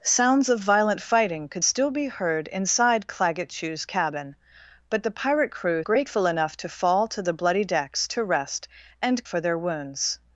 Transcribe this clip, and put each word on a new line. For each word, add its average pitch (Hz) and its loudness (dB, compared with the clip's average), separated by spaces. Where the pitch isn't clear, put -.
Sounds 254 4
of 233 4
violent 202 4
fighting 175 0
could 175 -4
still 269 2
be 285 -2
heard 160 -2
inside 220 2
Claggett 170 -2
Chew's 160 -8
cabin, 147 -4
but 214 0
the 220 0
pirate 285 0
crew 165 -2
grateful 220 2
enough 165 0
to 175 -10
fall 190 2
to 214 -8
the 175 0
bloody 175 0
decks 170 -2
to 240 -4
rest 160 -2
and 247 0
for - -4
their 170 0
wounds. 147 -4